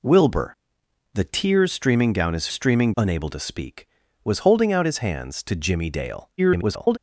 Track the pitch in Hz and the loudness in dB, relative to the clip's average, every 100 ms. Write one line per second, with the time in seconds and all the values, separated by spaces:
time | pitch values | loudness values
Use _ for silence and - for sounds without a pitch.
0 | 117 185 147 76 62 - _ _ _ _ | 6 6 6 0 -6 -12 _ _ _ _
1 | _ - 92 - 196 196 185 - 131 120 | _ -4 -2 -2 2 2 2 0 2 2
2 | 120 95 85 82 - - 135 120 120 107 | 2 0 -2 -2 -6 -2 0 2 2 2
3 | 101 82 76 73 - - 65 - - _ | 0 -2 -4 -8 -10 -10 -12 -14 -20 _
4 | _ _ - - 190 220 220 185 165 - | _ _ -4 0 2 4 2 0 -2 -2
5 | 107 71 64 - - 90 80 87 82 71 | -4 -4 -8 -12 -8 -4 -2 -2 -2 -6
6 | 64 53 - - 185 180 - - - 233 | -8 -10 -14 0 2 2 0 -2 -2 -2